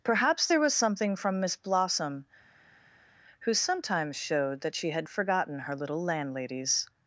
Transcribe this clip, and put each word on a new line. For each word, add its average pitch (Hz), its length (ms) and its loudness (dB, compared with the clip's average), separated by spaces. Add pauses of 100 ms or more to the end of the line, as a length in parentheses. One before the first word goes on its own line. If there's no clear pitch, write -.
Perhaps 247 460 2
there 320 140 6
was 294 120 4
something 202 440 2
from 190 240 0
Miss 185 160 -2
Blossom, 175 680 0 (1160)
who 226 140 0
sometimes 185 600 0
showed 139 440 0
that 160 140 -4
she 170 160 -2
had 160 180 -4
forgotten 185 520 -2
her 139 160 -6
little 147 260 -4
landladies. 131 880 -4 (160)